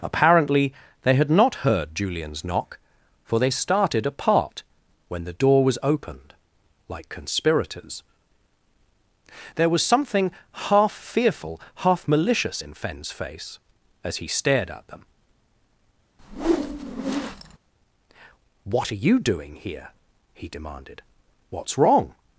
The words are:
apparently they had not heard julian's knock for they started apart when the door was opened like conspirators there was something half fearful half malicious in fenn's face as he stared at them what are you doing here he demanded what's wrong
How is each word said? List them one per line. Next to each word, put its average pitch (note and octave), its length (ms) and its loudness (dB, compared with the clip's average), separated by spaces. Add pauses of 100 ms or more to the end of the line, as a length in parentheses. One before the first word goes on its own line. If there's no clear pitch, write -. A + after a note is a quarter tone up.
apparently C#3+ 720 4 (300)
they C3 120 4
had C#3+ 140 2
not G3+ 340 4
heard D#2+ 320 0
julian's E2 480 -6
knock F2 360 -6 (440)
for A2+ 160 0
they B2+ 120 2
started F3+ 560 0
apart C#3 580 0 (440)
when F2 160 -6
the F2+ 80 -8
door C3+ 320 4
was C3 180 2
opened C#3 520 -4 (540)
like D#2+ 200 -12
conspirators - 920 -4 (1500)
there E3 140 4
was E3 140 2
something G#3 480 2 (200)
half G#3 400 2
fearful E3+ 680 -2 (160)
half F3+ 320 2
malicious E3 540 0
in D2+ 140 -12
fenn's D#2 380 -10
face - 480 -12 (440)
as F2 140 -6
he - 100 -10
stared C3+ 440 0
at - 160 -16
them - 180 -18 (3500)
what A#2+ 280 -2
are G2+ 100 -6
you A#3 180 4
doing D2+ 360 -2
here D2+ 340 -12 (420)
he - 160 -14
demanded C#2+ 540 -14 (480)
what's - 280 -8
wrong F3+ 360 4 (240)